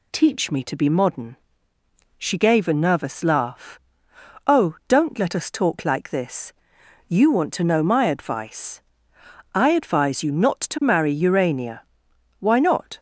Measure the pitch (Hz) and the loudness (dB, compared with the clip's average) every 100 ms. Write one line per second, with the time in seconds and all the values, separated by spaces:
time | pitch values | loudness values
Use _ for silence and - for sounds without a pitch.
0 | _ - 156 - - 139 123 143 147 165 | _ 2 2 2 -4 -4 -4 -2 0 2
1 | 196 - 117 127 _ _ _ _ _ _ | 0 -2 -14 -16 _ _ _ _ _ _
2 | _ _ - 175 214 233 170 151 175 175 | _ _ -8 0 2 4 2 0 2 0
3 | 139 - 165 151 120 - - - _ _ | -2 -4 0 0 0 -8 -20 -20 _ _
4 | _ - - - - 285 175 - _ 254 | _ -20 -20 -6 2 2 2 -4 _ 2
5 | 330 - 180 175 - - 180 - 151 135 | 2 -4 -4 -4 -8 -2 -2 0 -4 -4
6 | - 143 123 - - _ _ _ _ _ | -4 -6 -6 -12 -18 _ _ _ _ _
7 | _ 170 302 226 147 - 170 160 160 247 | _ 2 4 2 -2 -2 0 2 2 2
8 | 220 139 - 113 110 - - - _ _ | 0 -2 -6 -8 -8 -16 -18 -18 _ _
9 | _ _ - - _ 190 262 339 - 156 | _ _ -20 -20 _ 0 2 0 0 0
10 | 143 131 156 147 220 - - 294 277 175 | 0 -2 -4 0 0 0 -8 -4 0 2
11 | 151 147 180 190 180 135 120 113 _ _ | 0 0 0 2 0 -2 -6 -12 _ _
12 | _ _ _ _ 202 233 349 - - - | _ _ _ _ 0 2 2 0 -4 -20